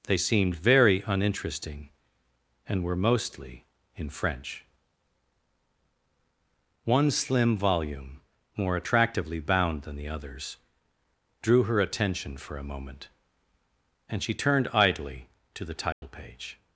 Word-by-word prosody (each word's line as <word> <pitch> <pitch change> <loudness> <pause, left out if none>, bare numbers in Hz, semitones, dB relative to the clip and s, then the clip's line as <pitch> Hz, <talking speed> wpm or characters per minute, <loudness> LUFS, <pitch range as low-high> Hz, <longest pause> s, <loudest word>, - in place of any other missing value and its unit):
They 100 - +1
seemed 90 0 +2
very 105 +1 +6
uninteresting, 95 -7 -3 0.7
and 95 -3 -2
were 90 +1 -2
mostly 90 - -2 0.3
in 75 - -8
French. 65 -2 -5 2.2
One 140 +5 +4
slim 120 -3 +2
volume, 75 -8 -2 0.4
more 95 -3 -1
attractively 95 -4 +1
bound 85 -2 0
than 75 -1 -11
the 75 +1 -9
others, 70 -3 -9 0.8
drew 120 +2 +5
her 115 -3 0
attention 95 -7 -2
for 75 - -11
a 70 - -10
moment, 70 -1 -12 1.0
and - - -4
she - - -1
turned 140 -2 +2
idly 80 - +2 0.2
to - - -9
the - - -9
title - - -6
page. - - -14
90 Hz, 115 wpm, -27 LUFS, 75-110 Hz, 2.2 s, very